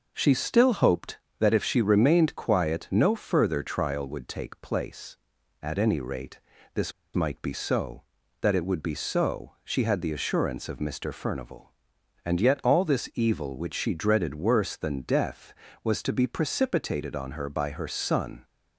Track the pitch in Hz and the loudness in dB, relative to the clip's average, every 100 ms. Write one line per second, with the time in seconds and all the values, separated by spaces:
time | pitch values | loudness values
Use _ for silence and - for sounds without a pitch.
0 | _ - 151 131 - 233 254 214 110 87 | _ 0 2 2 4 4 4 6 4 4
1 | - - _ _ 107 107 - 127 101 104 | -2 -16 _ _ 2 2 2 2 6 6
2 | 127 170 156 - - 98 82 80 - 98 | 6 4 2 0 0 2 2 -2 0 2
3 | 165 220 - 165 104 76 69 - 76 71 | 2 0 0 2 2 0 -2 -2 -2 -2
4 | 69 73 62 - 62 - - 104 58 - | -4 -8 -8 -8 -8 -12 -4 -4 -4 -12
5 | - - _ _ _ _ 76 82 110 78 | -18 -20 _ _ _ _ -6 0 2 0
6 | 62 65 67 - _ _ - - 92 - | -2 -6 -8 -16 _ _ -8 -4 -4 -8
7 | _ 92 80 71 73 69 - 123 67 58 | _ -2 -2 -2 -6 -6 -2 -2 -2 -10
8 | _ _ _ _ 107 95 85 87 80 73 | _ _ _ _ 0 2 0 -2 -2 -6
9 | - 175 135 52 - _ - - 113 98 | -4 -2 -2 -4 -10 _ -6 -2 0 0
10 | 82 73 - 180 87 64 - 71 73 - | 0 -4 -2 0 0 -2 -8 -4 -4 -4
11 | 78 - 120 71 62 58 - _ _ _ | -8 -6 -4 -4 -8 -14 -18 _ _ _
12 | _ _ 87 87 117 143 - 151 180 131 | _ _ -2 2 4 4 2 2 2 -2
13 | - - 113 85 69 67 85 - 117 82 | -2 0 0 0 -4 -4 -6 -4 -4 0
14 | 104 107 80 73 95 120 95 - 80 69 | 2 2 2 -2 0 2 0 -4 -4 -4
15 | 64 143 78 - - - - - 113 107 | 0 0 0 -8 -20 -20 -20 -6 -2 0
16 | - 113 123 - 151 - 262 170 - 76 | 0 0 0 0 -4 0 0 0 -2 -4
17 | 71 71 67 76 71 76 73 73 78 - | -4 -6 -6 -6 -4 -2 -4 -4 -8 -6
18 | - 143 64 58 _ _ _ | -2 -2 -2 -10 _ _ _